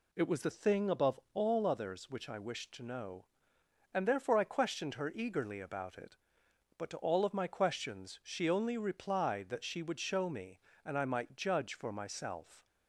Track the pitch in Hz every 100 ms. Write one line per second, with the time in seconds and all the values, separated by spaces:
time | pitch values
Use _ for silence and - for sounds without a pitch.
0 | _ - 170 160 170 - 214 202 202 165
1 | 135 127 _ - 214 226 202 123 101 92
2 | - 117 - 110 104 117 - - 120 127
3 | 101 92 - _ _ _ _ _ _ 190
4 | 190 269 - 220 190 - 247 - 156 127
5 | 147 - 233 180 110 101 92 98 92 -
6 | - - _ _ _ _ _ - 165 -
7 | 165 175 202 202 180 - 185 - - 98
8 | 92 - - - 160 185 226 240 208 -
9 | - 190 156 101 95 120 - 175 160 165
10 | - 190 185 123 92 101 _ - - 143
11 | 135 123 120 - 196 170 110 - 120 104
12 | 101 - 123 87 - - _ _